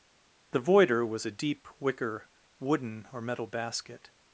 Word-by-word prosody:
The -, -, +1 dB
voider 175 Hz, -12 st, +7 dB
was 110 Hz, +1 st, -4 dB
a 115 Hz, -, -3 dB
deep 145 Hz, +8 st, -4 dB
wicker, 130 Hz, -5 st, -3 dB, 0.3 s
wooden, 125 Hz, -7 st, -2 dB
or 120 Hz, -2 st, -9 dB
metal 120 Hz, 0 st, -4 dB
basket. 115 Hz, 0 st, -6 dB
120 Hz, 140 wpm, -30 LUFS, 115-135 Hz, 0.3 s, voider